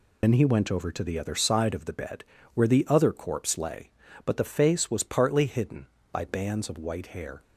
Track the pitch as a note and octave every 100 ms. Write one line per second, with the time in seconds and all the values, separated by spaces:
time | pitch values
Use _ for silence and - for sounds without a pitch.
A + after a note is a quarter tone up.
0 | _ _ A2 B2 C#3+ A2+ G2 F#2 F2 -
1 | E2+ E2 D2+ D2+ - A2 A2+ - - -
2 | - - - _ - - A#2 B2+ - D#3
3 | C#3+ - - D2 - - D#2+ - - _
4 | - - - B2 A2 - D3+ E3+ - A2
5 | - - C3 C#3+ C#3 B2 G2+ D2 C2+ _
6 | _ - - G2 G2 G#2+ G#2 E2 D#2+ E2
7 | F2+ F2+ D2+ C2+ _